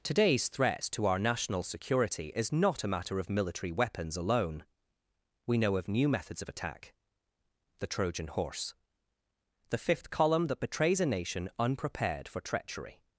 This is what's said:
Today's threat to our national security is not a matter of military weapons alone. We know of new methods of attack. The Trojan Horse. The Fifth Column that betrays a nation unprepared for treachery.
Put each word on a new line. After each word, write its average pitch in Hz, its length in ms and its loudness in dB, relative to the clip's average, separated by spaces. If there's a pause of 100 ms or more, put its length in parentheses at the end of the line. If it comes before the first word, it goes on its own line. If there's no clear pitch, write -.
Today's 160 440 4
threat - 460 0
to 107 120 0
our 92 140 4
national 107 420 0
security 104 720 -2
is 117 160 -2
not 170 320 2
a - 40 -2
matter 95 320 -2
of 92 100 -4
military 95 420 -2
weapons 85 460 -2
alone. 87 480 0 (800)
We 120 140 4
know 101 180 4
of 90 100 -2
new 123 220 2
methods 101 320 -2
of - 80 -6
attack. - 460 -8 (880)
The 101 60 -2
Trojan 87 420 -2
Horse. - 460 -6 (920)
The 117 100 -2
Fifth - 320 0
Column 160 360 4
that 135 160 -2
betrays 175 400 2
a 175 40 2
nation 92 440 -2 (100)
unprepared 117 680 -2
for - 100 -8
treachery. - 600 -6 (160)